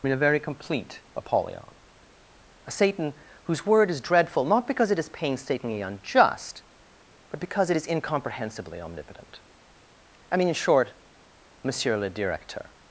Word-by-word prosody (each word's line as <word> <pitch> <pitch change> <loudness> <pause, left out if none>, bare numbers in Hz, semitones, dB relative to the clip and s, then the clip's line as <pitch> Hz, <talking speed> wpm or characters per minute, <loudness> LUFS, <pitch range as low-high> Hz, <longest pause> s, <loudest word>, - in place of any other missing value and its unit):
I - - 0
mean 135 - +2
a - - 0
very 145 +1 +4
complete 150 -2 -7
Apollyon, - - -3 0.9
a - - -11
Satan 195 -8 +1 0.3
whose 165 -2 -3
word 215 -1 +6
is 170 -5 -2
dreadful 170 +4 +3
not 235 +4 +3
because 235 -6 +1
it 200 - +2
is 160 - -4
painstakingly 130 -7 -4
unjust, 100 0 +2 0.7
but - - -10
because 180 +2 -1
it 175 - +3
is 160 -1 -2
incomprehensibly 130 - -5
omnipotent. 85 0 -15 0.9
I 180 - +2
mean, 180 -1 +3
in - - +1
short, - - +3 0.7
Monsieur 130 -4 0
le 100 -1 -3
Directeur. 90 - -6
150 Hz, 145 wpm, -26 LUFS, 125-180 Hz, 0.9 s, word